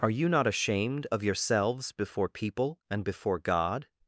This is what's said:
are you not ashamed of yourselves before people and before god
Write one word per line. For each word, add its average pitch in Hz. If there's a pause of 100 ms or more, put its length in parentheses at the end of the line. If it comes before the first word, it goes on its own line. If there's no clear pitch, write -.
are 113
you 131
not 151
ashamed 113
of 104
yourselves 110
before 98
people 127 (100)
and 104
before 95
god 90 (180)